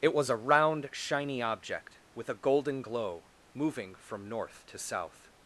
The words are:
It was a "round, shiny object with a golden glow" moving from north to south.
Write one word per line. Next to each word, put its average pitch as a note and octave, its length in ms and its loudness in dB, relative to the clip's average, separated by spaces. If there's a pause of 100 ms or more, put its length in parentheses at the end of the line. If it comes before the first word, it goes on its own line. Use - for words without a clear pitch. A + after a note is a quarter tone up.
It D3+ 140 4
was C3+ 160 2
a B2 40 4
"round, D3 560 4
shiny C#3+ 520 -2
object G#2 580 -4 (140)
with A#2 120 -8
a C3 60 -4
golden C3+ 480 2
glow" G#2+ 520 -6 (220)
moving B2 420 -4
from G2+ 340 -10
north A2 380 -8
to - 100 -16
south. - 540 -6 (160)